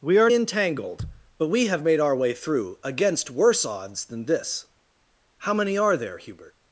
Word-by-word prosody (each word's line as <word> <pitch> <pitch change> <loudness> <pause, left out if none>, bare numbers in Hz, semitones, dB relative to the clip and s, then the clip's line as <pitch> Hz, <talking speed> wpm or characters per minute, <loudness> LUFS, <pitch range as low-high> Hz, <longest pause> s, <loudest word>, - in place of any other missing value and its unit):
"We 175 +7 +4
are 225 +2 +7
entangled; 210 - -1 0.3
but 160 - -1
we 235 +7 +2
have 175 -7 -1
made 160 -1 +3
our 145 -2 +3
way 125 -2 0
through, 120 -6 -4
against 155 +4 0
worse 230 - +4
odds 95 0 -7
than 115 -1 -11
this. - - -2 0.7
How 205 - -2
many 200 -1 0
are 210 0 +4
there, - - -8
Hubert?" 465 -1 -20
175 Hz, 180 wpm, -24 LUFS, 135-215 Hz, 0.7 s, are